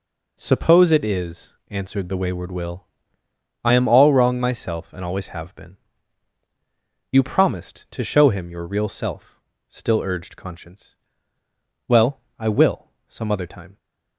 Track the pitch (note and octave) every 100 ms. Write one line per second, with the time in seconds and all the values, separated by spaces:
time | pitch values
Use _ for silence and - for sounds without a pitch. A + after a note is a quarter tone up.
0 | _ _ _ _ - C3 - E3+ F3+ D#3
1 | G#2+ F#2+ F2 E2 - _ _ G2+ F#2+ G#2
2 | F2+ F#2+ F#2 F2+ F2+ F2+ E2+ F2 _ _
3 | _ _ _ _ _ _ A#2 B2 B2 A#2+
4 | D3 C3+ B2 B2 B2 B2 - E2 - -
5 | F2+ F#2+ - E2+ E2+ - F2+ F#2+ _ _
6 | _ _ _ _ _ _ _ _ _ _
7 | _ C3+ C3 - F#3+ F#2+ - - _ -
8 | A2+ D3 D3 G2 F2 E2+ E2+ G2+ G#2+ -
9 | G#2+ D#2+ _ _ _ _ _ - - A2
10 | F2+ F2+ - - F#2 E2+ F2 F#2 - _
11 | _ _ _ _ _ _ _ _ - A#2+
12 | A#2 - _ _ A2+ G#2+ C#3+ - _ _
13 | _ - G#2+ G2+ F2 - E2+ G2+ _ _
14 | _